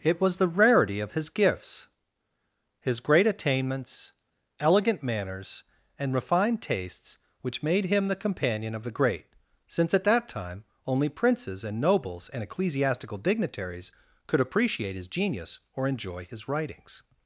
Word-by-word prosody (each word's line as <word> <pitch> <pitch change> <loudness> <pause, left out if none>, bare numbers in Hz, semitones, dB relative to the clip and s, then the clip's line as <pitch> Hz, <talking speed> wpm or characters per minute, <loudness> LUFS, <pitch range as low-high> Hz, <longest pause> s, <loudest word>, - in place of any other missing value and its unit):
It 165 +2 +2
was 190 -1 +2
the 190 - +4
rarity 175 - +6
of 105 - -5
his 155 0 -3
gifts, 205 -1 0 0.9
his 125 -3 -1
great 155 - +6
attainments, 130 - -1 0.5
elegant 195 +3 +4
manners, 100 -6 -5 0.4
and 140 -2 -2
refined 180 - +2
tastes 90 -1 -4 0.2
which 125 -1 -4
made 180 +6 +2
him 200 +1 +2
the 195 - 0
companion 130 - -2
of 110 - -6
the 120 0 -8
great, - - +1 0.4
since 170 +1 0
at 190 0 +3
that 235 +3 +4
time 95 - -9 0.2
only 135 +3 +2
princes 230 - 0
and 110 0 -5
nobles 120 - +1
and 120 - -7
ecclesiastical 135 - -2
dignitaries 95 - -2 0.3
could - - +2
appreciate 130 - 0
his 90 -1 -9
genius 185 - -3
or 135 0 -1
enjoy 95 -9 -5
his 110 +4 -12
writings. 150 +2 -6
140 Hz, 145 wpm, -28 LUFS, -, 0.9 s, rarity